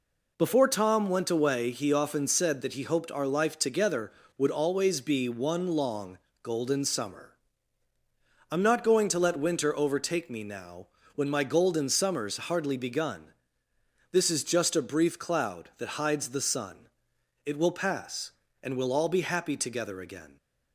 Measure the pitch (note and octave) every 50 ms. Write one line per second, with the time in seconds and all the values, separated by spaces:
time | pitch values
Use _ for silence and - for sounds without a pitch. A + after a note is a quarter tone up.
0 | _ _ _ _ _ _ _ _ E3+ - - B3+ C4+ C4+ - F#3+ G#3+ G#3+ A3 A3
1 | G#3 F#3+ F3+ F#3 F3+ - F3+ D#3+ D3 D3 C3+ A#2+ A#2+ B2 A#2+ B2 C#3+ D3 C#3+ C#3+
2 | D3 C#3+ - D3+ C#3+ C3 - - F3+ E3 D3 C3 A#2+ B2+ - C3+ B2+ - D#3 E3+
3 | D#3 - - C#3+ C#3 C3+ C3+ D3 D#3+ D#3 D3+ - - C#3 A#2+ E3+ G#3 G#3 D#3 A#2+
4 | G#2+ G2 _ - - _ _ - C3+ C#3 - C#3+ D3+ E3+ F#3 F#3+ G3 F#3+ F3+ C#3+
5 | A#2+ D3+ D3 C3 B2+ B2 A#2+ A#2 B2+ D3+ E3 F3 F3+ F3+ E3 D3+ C#3+ B2 A2 G#2
6 | G2+ F#2 F#2 - _ _ _ _ - A#2+ A#2 A2+ B2 A#2+ C#3 C#3 C#3 C3+ - -
7 | A#2 G2 E2+ C#2+ - - _ _ _ _ _ _ _ _ _ _ _ _ _ _
8 | _ _ _ _ _ _ _ _ _ _ D#3 E3+ G3 A3 A#3+ - - A3+ A3+ A3
9 | G#3+ F#3+ - F3 F3 F3 E3+ C#3 C#3 F3 F3 E3 D3 D3 - C#3 D3 C#3+ C#3 C#3
10 | C#3 - E3+ F3 E3 - B2 A2 G#2 G2+ G#2 G2 F2+ F2 F2 F2+ F#2+ _ _ _
11 | _ - _ - C#3+ C#3+ D3 C#3+ C#3+ B2 C#3+ E3 F3+ F#3 E3+ D#3 C#3+ C3 - -
12 | F#3+ G3 F#3 C3+ G#2+ G2+ - - - - E3+ F3 D3+ C#3 C3+ B2+ C3 B2 A#2+ D3+
13 | D#3+ C#3 G2+ D#2+ D#2 D#2 _ _ _ _ _ _ _ _ _ _ _ _ _ _
14 | _ _ - F#3 F3+ - E3 C#3+ - - - F3 D#3+ - - E3 C3 A2 C#3 D#3
15 | E3+ C#3+ - - - - E3+ D#3 B2+ G#2 F2+ E2+ - - _ - A#2+ G#2+ - -
16 | D3+ D3+ D3+ D3 A#2+ A#2+ B2 C#3 C3 - - C#3 G#2+ F#2 F2 - - _ _ _
17 | _ _ _ _ _ _ _ _ _ D3 D3 D3 E3 F3 F3 - - G3 F3 A2+
18 | F2+ - - - - - _ _ _ _ _ _ - C3 C3+ B2+ C3 B2+ B2+ D3
19 | D#3+ E3+ E3 F#3+ D#3 - E3+ F3 - - C#3+ - - B2+ A2+ A#2+ A2+ G2+ G2 F#2
20 | F#2 E2+ G2 F2 D#2+ C#2+ C#2+ C#2+ _ _ _ _ _ _